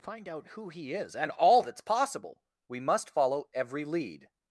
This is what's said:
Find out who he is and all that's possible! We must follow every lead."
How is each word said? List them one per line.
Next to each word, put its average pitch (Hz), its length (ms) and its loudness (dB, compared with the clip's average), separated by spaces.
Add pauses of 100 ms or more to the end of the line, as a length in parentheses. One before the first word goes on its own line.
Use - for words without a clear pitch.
Find 208 260 -12
out 160 220 -10
who 214 200 -12
he 151 240 -10
is 180 220 -6
and 147 140 -2
all 214 320 6
that's - 200 -10
possible! 226 600 -2 (260)
We 123 120 -8
must 156 280 0
follow 143 460 0
every 131 320 -4
lead." 113 440 -6 (200)